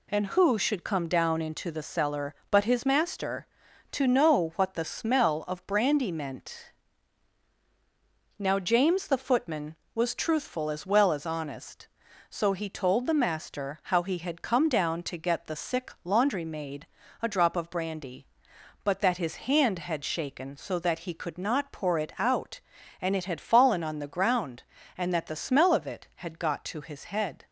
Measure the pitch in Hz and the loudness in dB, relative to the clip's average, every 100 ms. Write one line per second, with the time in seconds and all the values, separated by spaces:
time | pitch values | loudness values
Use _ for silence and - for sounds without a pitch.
0 | _ 208 196 - 330 220 - 190 - 196 | _ -2 2 4 4 4 0 -4 -2 -2
1 | 170 170 165 160 156 156 170 156 - - | 2 0 2 0 -2 -4 -6 -6 -6 -2
2 | 147 147 143 - _ 202 202 247 269 277 | -2 -2 -6 -8 _ 2 4 2 2 0
3 | 311 - 127 123 - _ _ - _ - | 0 -4 -6 -6 -10 _ _ -20 _ 0
4 | 269 254 311 240 165 - 190 - 160 - | 2 6 6 4 2 0 -2 0 -6 -6
5 | 214 262 185 156 - 180 - 202 254 294 | 0 2 2 0 -4 -8 -2 0 2 2
6 | 233 160 139 135 - - - _ _ _ | 0 -4 -6 -8 -12 -16 -20 _ _ _
7 | _ _ _ _ _ _ _ _ _ _ | _ _ _ _ _ _ _ _ _ _
8 | _ _ _ _ 190 196 180 233 294 370 | _ _ _ _ 0 0 2 4 4 2
9 | - 262 - 247 - 156 147 160 _ 220 | 0 -2 2 0 2 -8 -8 -12 _ -2
10 | 233 - - 311 - 170 151 151 185 208 | -2 -2 0 0 0 -4 -2 -4 2 4
11 | 202 147 165 165 156 117 - - - _ | 6 2 -2 -4 -4 -8 -14 -18 -20 _
12 | _ - - - 208 185 202 - 185 208 | _ -20 -18 0 0 0 -4 0 2 2
13 | 254 311 196 160 - - 139 151 - 180 | 2 2 2 -2 -6 -6 -6 -8 0 0
14 | 180 180 170 170 - 247 311 233 170 165 | 0 -4 -4 -8 0 2 2 2 0 -2
15 | - 165 175 165 - 156 - 254 - - | -6 -6 -2 -2 -2 -10 -4 -4 -4 -14
16 | 175 208 277 208 160 156 143 143 - _ | 0 2 2 0 -4 -6 -8 -10 -14 _
17 | - - 226 196 170 170 165 175 165 156 | -20 -6 -4 2 2 2 -2 -4 -4 -6
18 | 131 127 - _ _ - - _ - 190 | -8 -12 -18 _ _ -20 -20 _ -2 2
19 | 190 180 165 - - 302 254 175 165 151 | 2 2 -4 -4 0 2 2 0 -4 -6
20 | - - 147 - 135 139 - 180 175 165 | -4 -4 -4 -6 -10 -10 -4 0 0 -2
21 | - 160 175 160 196 254 285 - 185 165 | -6 -6 -8 -6 -2 -2 -2 -2 0 0
22 | 156 - 214 233 - - _ - - - | -2 -2 0 0 -4 -16 _ -20 -20 -6
23 | 185 196 190 165 - 233 262 180 156 151 | -2 -2 -2 -8 4 6 6 4 -2 -4
24 | 143 175 202 247 147 120 _ - - - | -6 0 0 0 -2 -10 _ -20 -20 -4
25 | 185 175 - 156 - 254 359 220 147 120 | 0 0 -2 -8 2 4 6 4 0 -10
26 | - _ 175 160 165 147 - 156 143 143 | -14 _ -12 -4 -4 -2 -6 -10 -10 -14
27 | - 202 190 - - | -8 -4 -4 -8 -20